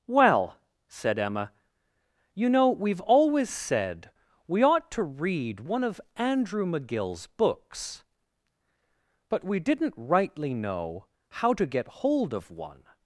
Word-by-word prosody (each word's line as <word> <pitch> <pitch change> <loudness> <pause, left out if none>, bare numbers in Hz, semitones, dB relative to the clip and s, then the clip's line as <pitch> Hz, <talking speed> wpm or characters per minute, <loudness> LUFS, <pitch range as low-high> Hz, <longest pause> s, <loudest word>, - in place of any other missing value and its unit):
"Well," 240 - +5 0.3
said - - -2
Emma, 105 0 -3 0.8
"you 235 +5 0
know 260 0 +6
we've 205 -5 -1
always 275 +2 +5
said 90 -3 -3 0.4
we 190 +9 +2
ought 325 +3 +5
to 225 - -2
read 140 - -4
one 225 - -2
of 225 -7 -4
Andrew 235 -5 0
McGill's 115 - -5
books - - -3 1.3
but 215 -4 -1
we 195 0 -1
didn't 300 0 0
rightly 150 0 0
know 95 -5 -6 0.2
how 235 +1 +1
to 205 -5 0
get 130 -3 -3
hold 275 0 -1
of - - -7
one. - - -14
195 Hz, 130 wpm, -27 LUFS, -, 1.3 s, know